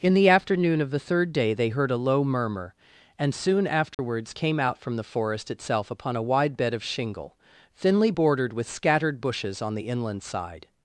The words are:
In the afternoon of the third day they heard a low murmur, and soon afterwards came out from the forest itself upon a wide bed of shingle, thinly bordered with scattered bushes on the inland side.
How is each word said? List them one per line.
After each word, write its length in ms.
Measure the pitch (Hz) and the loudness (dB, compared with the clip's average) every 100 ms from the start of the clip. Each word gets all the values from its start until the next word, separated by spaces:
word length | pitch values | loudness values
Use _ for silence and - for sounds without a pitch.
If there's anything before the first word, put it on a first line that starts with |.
In 140 | 180 | 4
the 140 | 190 190 | 6 8
afternoon 520 | 190 - 185 175 156 | 6 4 2 2 2
of 80 | 139 | 0
the 100 | 139 | -4
third 320 | - 175 175 | 0 0 0
day 220 | 151 110 | 0 0
they 160 | 110 117 | 2 0
heard 220 | 120 139 | 0 0
a 120 | 123 | 0
low 200 | 127 139 | 0 2
murmur, 500 | 139 127 113 98 90 _ _ - _ - | 0 0 -2 -6 -10 _ _ -20 _ -4
and 160 | 143 | -4
soon 340 | - 190 190 196 | -2 0 2 2
afterwards 680 | 156 156 - 123 113 110 | 0 -2 -4 -4 -4 -6
came 280 | - 160 156 | -4 -2 0
out 180 | 127 - | 0 -2
from 180 | - 117 | -6 -6
the 60 | |
forest 480 | 107 120 110 107 - | -4 -2 -2 -2 -6
itself 400 | 117 - 113 101 | -10 -2 -2 -2
upon 260 | - 135 120 | -8 -6 -4
a 60 | |
wide 340 | 113 131 147 131 | 0 2 0 0
bed 160 | 120 | -2
of 120 | 113 | -2
shingle, 520 | - - 117 90 71 _ _ _ _ | -6 -6 -6 -8 -12 _ _ _ _
thinly 380 | _ 190 202 220 | _ 2 4 4
bordered 420 | 170 160 135 127 | 4 2 2 0
with 180 | 110 117 | -2 -6
scattered 520 | - 165 151 156 135 | -2 2 2 0 -2
bushes 400 | 127 - 101 98 | -4 -4 -6 -6
on 120 | 107 | -6
the 140 | 107 107 | -4 -4
inland 340 | 123 113 101 | -4 -4 -6
side. 440 | - 98 87 82 - _ | -8 -8 -8 -14 -20 _